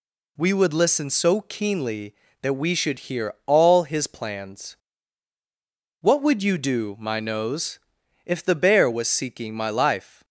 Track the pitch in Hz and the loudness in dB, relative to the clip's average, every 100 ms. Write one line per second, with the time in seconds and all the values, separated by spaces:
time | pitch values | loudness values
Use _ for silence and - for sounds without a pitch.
0 | _ _ _ - 175 196 185 156 170 - | _ _ _ -2 0 2 2 2 2 2
1 | 143 - 170 208 - - 208 196 123 107 | -2 2 2 2 -2 -6 -2 -2 -2 -4
2 | 104 _ _ _ 135 135 165 175 156 127 | -8 _ _ _ -4 -2 -2 0 -2 -4
3 | - 127 107 - - 151 170 180 151 156 | -6 -6 -6 -8 2 6 8 6 2 -4
4 | 139 - 110 101 98 98 - - _ _ | -4 -8 -8 -8 -10 -14 -18 -20 _ _
5 | _ _ _ _ _ _ _ _ _ _ | _ _ _ _ _ _ _ _ _ _
6 | 170 285 285 226 196 180 135 123 104 101 | 2 4 2 2 0 0 0 -2 -4 -8
7 | 110 110 110 110 110 151 - - _ _ | -6 -4 -4 -4 -4 -4 -8 -10 _ _
8 | _ _ - 175 - 165 180 208 135 117 | _ _ -6 -4 -2 0 4 4 2 0
9 | 117 - 131 - 110 110 110 110 147 101 | -2 -4 -4 -8 -10 -4 -4 0 0 0
10 | - - _ | -8 -20 _